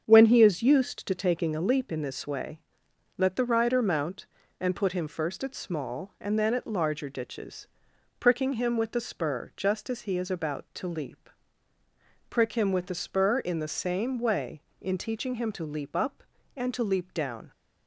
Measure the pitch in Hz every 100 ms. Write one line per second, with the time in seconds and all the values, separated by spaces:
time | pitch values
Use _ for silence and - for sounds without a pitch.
0 | - 220 226 233 214 175 233 285 247 -
1 | - 185 185 170 165 156 185 269 254 156
2 | 143 - - 139 - 156 _ _ _ _
3 | _ - 185 185 247 233 240 254 214 151
4 | 151 196 - _ _ _ 185 185 190 185
5 | 151 - 165 - 269 - - 165 123 127
6 | 196 _ 202 214 214 247 - 202 156 151
7 | 143 135 123 - 117 - - _ _ _
8 | _ _ 247 247 262 233 240 240 226 240
9 | - - 156 127 - - 196 214 - 247
10 | - 180 185 180 156 139 - - 180 160
11 | 131 - - _ _ _ _ _ _ _
12 | _ _ _ - 226 233 202 185 180 175
13 | - 190 196 254 - 165 156 - 180 180
14 | 247 254 233 175 127 151 _ _ 185 185
15 | - 220 254 233 233 - 156 151 143 170
16 | 262 _ - _ _ - 254 247 214 190
17 | 180 - 139 117 147 _ _ _